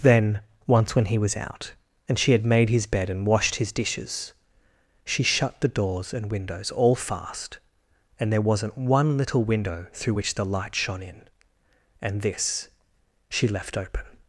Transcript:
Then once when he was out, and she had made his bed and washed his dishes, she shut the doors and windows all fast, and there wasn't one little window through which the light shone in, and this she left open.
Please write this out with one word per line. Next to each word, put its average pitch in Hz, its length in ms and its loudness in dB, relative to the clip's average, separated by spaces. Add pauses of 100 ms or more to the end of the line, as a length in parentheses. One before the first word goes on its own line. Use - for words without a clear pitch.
Then 110 400 6 (260)
once 113 280 4
when 120 100 4
he 110 120 0
was 104 200 0
out, - 360 -10 (360)
and 117 80 2
she - 140 2
had 113 140 4
made 117 240 4
his 113 180 0
bed 95 220 -2
and 95 160 -4
washed 107 300 2
his 110 160 -4
dishes, - 640 -6 (720)
she - 180 -2
shut - 380 0
the 139 60 2
doors 95 460 -2
and 107 180 -6
windows 95 400 -6
all 123 240 4
fast, - 640 -10 (600)
and 110 120 0
there 107 100 4
wasn't 107 360 0
one 135 400 2
little 135 260 0
window 95 500 -2
through - 200 -2
which 101 200 -2
the 101 120 -2
light 95 300 -4
shone 92 260 -6
in, 92 200 -16 (800)
and 101 200 -4
this - 460 -4 (600)
she - 200 0
left 101 280 -4
open. - 280 -6 (240)